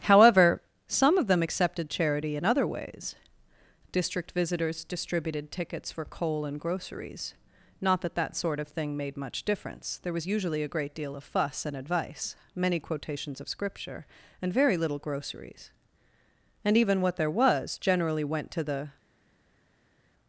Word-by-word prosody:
However, 200 -4 +9 0.2
some 280 +7 +6
of 345 - +2
them 180 -3 +4
accepted 170 -1 0
charity 150 -1 0
in 150 - -4
other 240 +6 +4
ways; - - -6 0.8
district 180 -1 0
visitors 165 -2 -1
distributed 160 -4 -2
tickets 175 -2 -5
for 160 - -6
coal 155 -1 -3
and 145 0 -5
groceries. 175 +4 -5 0.5
Not 185 -1 +3
that 175 - -4
that 170 - -1
sort 155 -4 0
of 150 - -7
thing 150 -1 -4
made 140 0 -5
much 135 -3 -5
difference; 210 -1 -3
there 175 - -4
was 170 -1 -3
usually 180 -6 -1
a 150 - -6
great 145 -3 -3
deal 140 -3 -6
of 140 - -13
fuss 145 +2 -1
and 150 -2 -4
advice, 150 +1 -3 0.2
many 180 -1 +1
quotations 145 -2 -6
of - - -9
Scripture, 200 -1 -6 0.4
and 180 -1 -2
very 270 -6 +5
little 155 -3 -1
groceries. 145 -1 -7 0.9
And 210 +2 +5
even 200 -5 +4
what 180 -1 +1
there 155 -2 +1
was 250 +9 +3
generally 165 -5 +1
went 150 +1 -3
to 165 - -2
the 145 -1 -4
165 Hz, 155 wpm, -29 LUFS, 150-180 Hz, 0.9 s, However